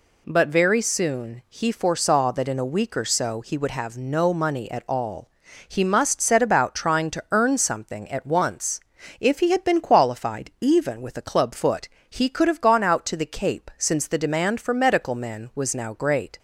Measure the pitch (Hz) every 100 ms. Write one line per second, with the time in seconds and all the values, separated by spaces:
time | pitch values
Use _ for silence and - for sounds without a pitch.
0 | _ _ - 165 143 165 180 226 220 -
1 | 170 131 117 117 _ - 226 - 185 170
2 | - 147 131 123 135 131 127 170 226 139
3 | 113 - 120 113 - 147 139 131 117 120
4 | 131 151 175 170 156 135 104 120 - 131
5 | 113 90 - _ - - - - 190 208
6 | 285 - - 226 233 160 127 - 165 160
7 | 160 151 - 214 247 277 - 110 110 107
8 | 104 131 135 165 156 85 - - _ _
9 | - - 247 285 349 370 359 339 - 208
10 | 127 123 117 110 - _ 254 330 196 110
11 | 123 120 - 175 120 - 151 98 - _
12 | _ - 254 - 330 320 226 226 190 165
13 | - 165 156 - 190 113 - - - 156
14 | - 160 151 156 180 226 - 247 262 247
15 | - 120 120 107 117 - 131 127 113 107
16 | 139 143 92 -